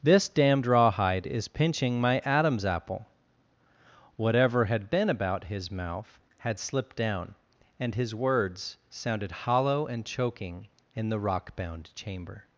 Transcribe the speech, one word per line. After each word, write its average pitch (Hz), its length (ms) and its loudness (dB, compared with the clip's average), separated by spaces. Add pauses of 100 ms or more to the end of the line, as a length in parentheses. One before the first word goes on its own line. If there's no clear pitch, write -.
"This 185 240 6
damned 139 380 4
rawhide 104 600 4
is 113 200 -4
pinching 135 540 0
my 123 240 2
Adam's 139 400 2
apple" 92 440 -4 (1040)
Whatever 117 500 4
had 104 240 -2
been 196 220 0
about 98 320 -2
his 92 260 -8
mouth 90 480 -8 (220)
had 113 200 -6
slipped - 380 -6
down 104 400 -4 (460)
and 120 140 -4
his 113 200 -4
words 110 640 -2 (120)
sounded 107 420 -6 (120)
hollow 139 440 0
and 117 180 -8
choking 104 640 -6 (260)
in 110 140 -4
the 110 100 -2
rock 98 380 -2
bound 82 400 -10
chamber. 95 480 -12 (120)